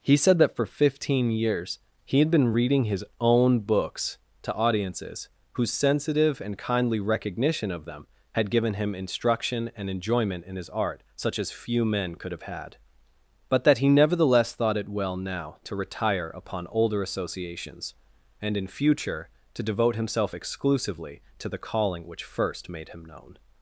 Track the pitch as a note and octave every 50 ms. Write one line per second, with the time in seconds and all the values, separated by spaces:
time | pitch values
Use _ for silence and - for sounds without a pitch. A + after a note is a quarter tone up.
0 | _ - C#3+ C#3+ - F#3+ F#3 E3 D#3 - - - A2+ - - - D3 C#3 - -
1 | - - C#3 C3 B2 A#2 A2+ A2 A2+ A2+ G#2 F2 F2 - - _ _ _ _ _
2 | _ - - C#3 D#3 D#3+ D#3+ D3+ C3 A#2 A2 A#2+ A#2+ B2 C#3 C#3 A#2+ G#2 G#2 F2+
3 | G2 - _ _ A#2 A#2 A#2+ A#2+ B2 B2+ B2+ A#2 G2+ G#2 G#2+ G2+ E2 - _ -
4 | - - - _ _ _ _ _ - - - G#2 A2+ A#2 A2 G#2 G2 F#2+ F2+ -
5 | E2+ D#2+ D2+ - - - _ _ _ _ _ - A#2+ A2+ - - - C#3 C#3+ D3
6 | - - D3 D3 D#3 D#3 C#3 - - G#2 G2+ - - - B2 B2 B2 A#2+ A2+ G#2+
7 | G2 G#2 A2 G#2 - G#2+ F2+ G#2+ B2+ D#3 D#3 - - G2 F2+ E2 D#2 E2 D2+ D2
8 | - _ _ _ _ _ - A2+ A2 G2+ G#2+ A#2 A2 A2+ G2+ G2+ G#2 G#2 G2 F#2
9 | F#2+ F#2+ - - - A#2+ A#2 - - - B2 A#2 A#2 A#2 _ A2 G2+ G2 F#2+ F#2
10 | E2+ G#2+ A#2+ A#2+ A2+ G2+ F#2 F2 - F#2 F#2+ F#2 F2 - D#2+ A2 G#2 F2 D2 -
11 | _ _ _ - - A#2 G2+ - G2 - - - - - A#2 A#2 A#2 A2 G#2 G2+
12 | F#2+ F2 E2+ E2+ - F#2 F2 D#2 - - F2+ E2 D2+ - - _ _ _ _ _
13 | _ _ _ _ _ _ _ _ _ _ C3 C3 - D3+ C#3 A2+ C3+ C#3 C#3 C#3+
14 | D3+ D3+ F3 E3 E3 C3+ B2 A#2+ A#2 - - - A#2 A2 G#2 G#2 G2 G2+ G2+ G2+
15 | G2 F#2+ F#2 F#2 F#2+ F#2+ F#2 F2+ D#2 D#2 D#2+ _ _ - G2+ G2 G2 - - -
16 | A2+ G#2+ G2+ F#2 E2 E2 - F#2 - - - F2+ F2 - - A2 A2+ A2 G#2 G2+
17 | G2 - - G2+ F2+ E2+ - F#2 F2+ F2 F2 F2 - D2 C#2+ C#2+ - - _ _
18 | _ _ _ _ _ _ _ _ - G#2+ G#2 G2+ F#2+ F#2+ - - C#3 D3+ D3 -
19 | - G2+ E2+ D#2 D#2+ - _ _ _ _ _ - A2+ G#2+ G#2 G#2 A#2 A#2+ A2 A2
20 | A2+ G#2+ - A#2 G#2+ F#2+ - F2 - - - - - C#3 C#3 C3 - - F2+ E2+
21 | D#2+ D2 C#2+ - _ - _ - - G2+ F#2+ F#2 - - - A2 G#2+ G2 F2+ E2+
22 | E2 E2+ E2 - - - - - G#2+ F2 D2+ - - - F2 D#2+ D#2 - - E2+
23 | D#2+ D#2+ D#2 - - B1+ - - _ _ _ _